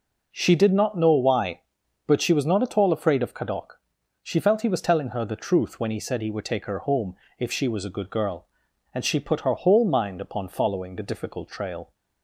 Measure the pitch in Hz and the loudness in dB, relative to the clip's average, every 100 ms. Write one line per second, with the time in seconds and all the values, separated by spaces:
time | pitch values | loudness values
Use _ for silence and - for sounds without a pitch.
0 | _ _ _ - - 170 180 190 208 202 | _ _ _ -2 2 4 4 4 0 2
1 | 165 151 127 127 95 82 _ _ _ _ | 4 4 4 2 0 -6 _ _ _ _
2 | - 143 - 156 139 190 240 - 196 160 | 0 0 4 2 2 0 0 2 2 2
3 | 165 139 120 - 101 95 - - _ _ | 2 2 -2 -6 -6 -6 -8 -20 _ _
4 | _ _ - 160 202 214 226 185 - 165 | _ _ -4 0 2 2 0 -2 2 0
5 | 131 120 107 110 - 175 107 - 113 107 | 0 -4 -6 -6 0 0 0 -4 -4 -4
6 | - 123 110 107 - 110 - 98 - 139 | -4 -4 -4 -6 -4 -6 -4 -6 -2 -2
7 | 98 - _ _ 120 - 131 110 95 101 | -2 -10 _ _ -6 -2 -2 -2 -4 -6
8 | 98 113 104 87 _ _ _ _ _ 131 | -4 -2 -2 -4 _ _ _ _ _ -6
9 | - 147 - 151 131 117 180 214 220 131 | -2 -4 -2 0 0 2 4 4 4 0
10 | 101 92 98 104 95 - 113 98 92 92 | 0 -6 -6 -6 -6 -2 -2 -2 -6 -8
11 | 101 110 - 92 85 - 98 85 85 _ | -8 -6 -6 -8 -12 -8 -6 -6 -12 _
12 | _ _ | _ _